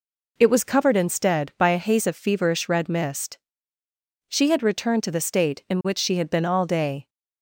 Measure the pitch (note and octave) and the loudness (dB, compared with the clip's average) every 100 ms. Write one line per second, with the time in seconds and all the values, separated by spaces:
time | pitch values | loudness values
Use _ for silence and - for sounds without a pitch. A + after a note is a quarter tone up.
0 | _ _ _ _ A3+ A#3 - C4+ C#4 G3+ | _ _ _ _ 4 4 2 2 4 2
1 | F3 - G3 D#3+ D3 _ F3 F3 G#3 A3 | 0 0 0 0 -2 _ 2 2 0 0
2 | F#3+ - - G3+ F3 E3+ - E3+ E3 E3+ | 0 -4 -2 0 0 0 -2 -2 0 -4
3 | D3+ C#3 - - _ _ _ _ _ _ | -4 -6 -10 -14 _ _ _ _ _ _
4 | _ _ _ - C#4+ D#4+ G#3+ G#3 A#3 A3+ | _ _ _ 0 2 2 0 -2 -2 -2
5 | G3 E3 - F#3+ D#3+ C#3 _ F#3 F#3 G3 | -2 -4 -2 0 0 -2 _ -4 -2 -4
6 | - F3+ E3 E3+ E3+ F#3 F3 E3+ D3 C#3 | -2 -2 0 -2 0 0 0 -2 -2 -6
7 | - _ _ _ | -14 _ _ _